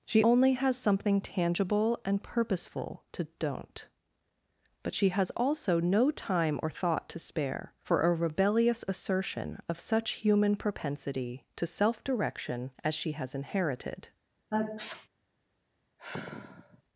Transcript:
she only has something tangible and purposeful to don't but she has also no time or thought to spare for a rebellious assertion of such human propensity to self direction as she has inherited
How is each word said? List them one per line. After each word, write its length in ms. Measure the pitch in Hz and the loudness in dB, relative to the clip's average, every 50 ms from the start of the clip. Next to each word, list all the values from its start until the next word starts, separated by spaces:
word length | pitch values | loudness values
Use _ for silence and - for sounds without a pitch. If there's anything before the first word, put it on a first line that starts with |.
| _ | _
she 200 | - - 220 | 4 4 4
only 320 | 214 233 240 247 262 262 | 6 6 6 6 6 4
has 240 | 262 247 269 262 247 | 4 2 2 0 0
something 440 | - - 214 196 196 - 208 202 196 | 0 2 2 2 2 2 2 2 2
tangible 800 | - - - 190 175 170 175 - 196 180 214 208 214 226 233 - _ | 0 -2 -2 0 2 2 2 0 0 0 2 2 2 0 0 -2 _
and 180 | - 202 202 | -2 -2 -2
purposeful 840 | - - - 233 233 - 190 170 - - - 139 131 - - - _ _ | -2 -2 -2 -2 0 0 -2 -4 -4 -8 -8 -6 -6 -6 -8 -12 _ _
to 120 | - - 160 - _ _ | -6 -6 -6 -6 _ _
don't 500 | 160 147 135 - - _ _ - - _ _ _ _ _ _ _ _ _ _ _ _ _ _ _ _ _ _ _ | -2 -2 -2 -4 -8 _ _ -18 -18 _ _ _ _ _ _ _ _ _ _ _ _ _ _ _ _ _ _ _
but 120 | _ 165 - | _ -6 -2
she 140 | - 202 190 | 2 2 2
has 240 | 175 202 190 190 - | 2 2 0 0 0
also 440 | - 247 269 311 - - - 170 170 | -2 0 0 0 -2 0 0 2 2
no 300 | 170 175 190 208 247 294 | 4 4 4 4 4 4
time 500 | - - - - 185 175 165 156 151 - | 2 -2 -4 0 0 2 2 2 0 0
or 80 | - 156 | -2 -4
thought 380 | - - - 175 160 - - - | -4 -2 0 0 0 -2 -4 -6
to 100 | - 165 | -12 -10
spare 540 | - - _ 156 143 131 - 50 50 - _ _ | -10 -6 _ -2 -2 -2 -4 -6 -8 -10 _ _
for 220 | _ - 175 - | _ 0 2 4
a 120 | - 175 170 | 4 4 2
rebellious 720 | 160 170 160 156 - 190 202 214 226 233 233 233 - - | 2 0 0 2 2 2 4 4 4 4 4 2 0 -4
assertion 720 | - 185 - - - 190 185 190 - - - - - 151 - - - | -6 -6 -4 -2 0 0 0 0 -2 -4 -4 -4 -6 -6 -8 -6 -6
of 120 | 165 - | -6 -6
such 320 | - - 220 226 226 - | -2 0 0 0 0 -2
human 460 | - - - 208 208 208 208 208 208 | -8 0 2 4 4 6 4 4 2
propensity 920 | 202 - 208 202 - - 143 143 - - 147 131 135 127 120 120 131 _ _ _ | 2 0 -4 -4 -2 -4 -4 -4 -4 -6 -4 -4 -4 -4 -4 -8 -10 _ _ _
to 100 | - 170 | -4 -4
self 380 | - - - 208 220 233 - _ | -4 0 2 2 2 2 -2 _
direction 680 | - 262 214 160 120 - - - - 123 120 123 127 _ - | -2 0 0 0 -2 -2 -6 -6 -4 -4 -4 -4 -8 _ -4
as 120 | - 156 151 | -2 -2 -2
she 180 | - - 156 | 0 -2 -4
has 220 | 147 147 135 127 - | -4 -4 -6 -4 -4
inherited 760 | 165 139 - - 196 185 156 123 - - - - - - - _ _ _ _ _ _ _ _ 214 220 220 214 214 220 - - - - - _ _ _ _ _ _ _ _ _ _ _ _ _ _ _ _ _ _ _ - - - - - - - - - - - - - _ - _ _ _ _ | -6 -6 -2 0 0 0 0 -2 -2 -6 -8 -8 -10 -14 -20 _ _ _ _ _ _ _ _ -2 -2 0 -2 -4 -8 -10 -10 -12 -14 -16 _ _ _ _ _ _ _ _ _ _ _ _ _ _ _ _ _ _ _ -16 -10 -10 -8 -8 -8 -12 -14 -14 -16 -20 -20 -20 _ -20 _ _ _ _